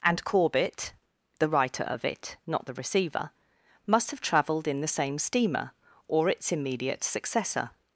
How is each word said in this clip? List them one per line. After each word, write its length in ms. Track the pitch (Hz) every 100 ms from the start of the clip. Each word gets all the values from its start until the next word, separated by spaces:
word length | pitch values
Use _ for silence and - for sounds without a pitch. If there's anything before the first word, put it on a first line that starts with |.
And 200 | 170 170
Corbett, 680 | - 196 165 131 - - - - _ _ _ _
the 100 | 156
writer 340 | 151 131 -
of 200 | - 127
it, 340 | - - - - -
not 180 | 160
the 80 | -
receiver, 580 | 123 131 196 175 - 135 _ _ _ _ _
must 260 | - 220 -
have 100 | 277
travelled 460 | - 160 143 160 156
in 140 | 139
the 60 | 151
same 320 | - 139 143
steamer, 540 | - 247 220 139 131 _ _ _ -
or 220 | 160 165
its 220 | - -
immediate 520 | 160 135 127 127 -
successor." 680 | - - - 233 - - 120 _ _